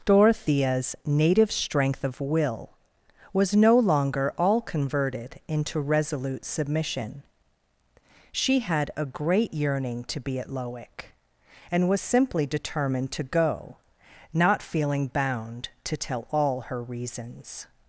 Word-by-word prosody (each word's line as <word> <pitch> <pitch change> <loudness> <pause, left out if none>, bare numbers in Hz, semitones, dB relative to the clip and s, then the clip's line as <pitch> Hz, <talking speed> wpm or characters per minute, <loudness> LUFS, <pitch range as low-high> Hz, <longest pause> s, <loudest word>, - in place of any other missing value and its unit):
Dorothea's 150 - +4
native 165 +9 +4
strength 135 -1 0
of 135 0 -4
will 140 -4 -1 0.6
was 195 +1 +2
no 220 +3 +8
longer 140 - +2
all 205 +7 +3
converted 135 - -3
into 155 0 -2
resolute 145 -3 -1
submission. 145 -4 -3 1.1
She 265 0 +2
had 160 - -1
a 155 - -2
great 175 - 0
yearning 135 -5 -2
to 125 +5 -5
be 130 0 -4
at 125 - -8
Lowick, 125 -3 -9 0.6
and 175 +1 +2
was 195 +1 +3
simply 245 - +3
determined 135 -2 -3
to - - -3
go, 160 +3 -1 0.5
not 175 +5 +4
feeling 145 -3 -1
bound 125 -3 -3 0.2
to 155 - -3
tell 125 -6 -5
all 145 -4 +1
her 120 +1 -7
reasons. 120 0 -7
145 Hz, 120 wpm, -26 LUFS, 130-165 Hz, 1.1 s, no